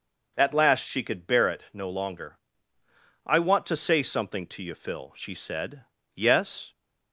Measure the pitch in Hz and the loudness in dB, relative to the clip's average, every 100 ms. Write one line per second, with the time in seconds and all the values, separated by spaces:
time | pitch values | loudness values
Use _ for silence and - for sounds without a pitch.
0 | _ _ _ - 135 147 151 131 - 135 | _ _ _ 0 2 4 4 4 0 -6
1 | 117 98 87 123 101 82 - 101 95 95 | -4 -8 2 2 2 0 -10 -8 -6 -4
2 | 98 87 76 _ _ _ _ _ _ _ | -4 -6 -14 _ _ _ _ _ _ _
3 | _ _ - 160 170 196 - 165 - 160 | _ _ 0 2 4 0 0 -4 2 0
4 | 131 127 101 101 87 - 87 78 - 82 | 2 -2 -2 -6 -8 -10 -10 -8 -8 -8
5 | 67 - - 92 - 80 92 143 _ _ | -10 -14 -12 -8 -6 -6 -6 -10 _ _
6 | _ - 110 143 196 - - _ _ _ | _ 0 4 4 2 -10 -12 _ _ _
7 | _ | _